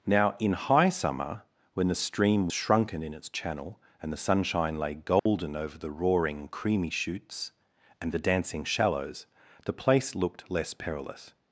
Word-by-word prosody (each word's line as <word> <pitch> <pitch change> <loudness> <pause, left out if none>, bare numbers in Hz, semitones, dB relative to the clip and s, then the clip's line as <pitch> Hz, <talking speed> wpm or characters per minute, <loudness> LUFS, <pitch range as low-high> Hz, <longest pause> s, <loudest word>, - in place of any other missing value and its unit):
Now, 100 0 +5
in 105 -4 +2
high 140 - +6
summer, 70 - -3 0.3
when 90 -1 +1
the 90 - +1
stream 105 0 +3
shrunken 110 -3 +2
in 75 -1 -7
its 80 - -11
channel 75 -4 -6 0.2
and 80 -1 -5
the 75 -1 -6
sunshine 85 -5 +1
lay 75 -1 -3
golden 85 +1 +1
over 75 0 -6
the 80 -1 -7
roaring, 80 -3 0
creamy 100 -4 -1
chutes - - -4 0.5
and 85 - -4
the - - 0
dancing 85 -3 0
shallows, 70 +1 0 0.4
the - - -2
place 135 0 +3
looked 90 -2 -4
less - - -2
perilous. - - -8
85 Hz, 155 wpm, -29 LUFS, 75-100 Hz, 0.5 s, high